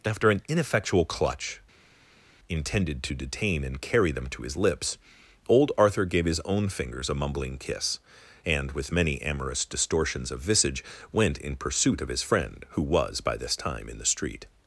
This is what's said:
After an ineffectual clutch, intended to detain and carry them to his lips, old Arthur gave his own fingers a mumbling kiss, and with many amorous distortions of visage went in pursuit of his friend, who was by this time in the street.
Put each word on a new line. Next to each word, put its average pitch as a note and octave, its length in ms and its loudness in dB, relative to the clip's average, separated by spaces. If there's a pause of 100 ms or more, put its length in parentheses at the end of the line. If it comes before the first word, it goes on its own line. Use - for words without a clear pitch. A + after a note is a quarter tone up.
After A2 280 4
an G2+ 180 2
ineffectual A#2+ 560 2
clutch, - 560 -2 (880)
intended D#2 540 -2
to - 120 -6
detain C#2+ 480 -2
and C2+ 160 -6
carry G2+ 320 2
them B1+ 180 -6
to - 120 -10
his B1+ 160 -8
lips, F#2+ 400 0 (500)
old C3+ 300 6
Arthur G#2 300 6
gave F2 180 2
his E2 220 0
own G2+ 220 2
fingers C2 420 -4
a D2 40 0
mumbling C#2 440 -4
kiss, - 400 -4 (440)
and C#2+ 280 0
with C#2+ 200 -4
many D#2+ 300 2
amorous C2+ 460 -4
distortions D2 640 -2
of C2 100 -6
visage D2+ 420 2 (280)
went F#2+ 260 2
in C#2 200 -6
pursuit - 440 0
of C2 80 -6
his B1 140 -4
friend, D2+ 480 0
who - 100 -2
was C#2+ 400 0
by A#1 160 -2
this A#1+ 180 -4
time A1+ 320 -6
in A1+ 120 -12
the - 60 -12
street. - 420 -2 (200)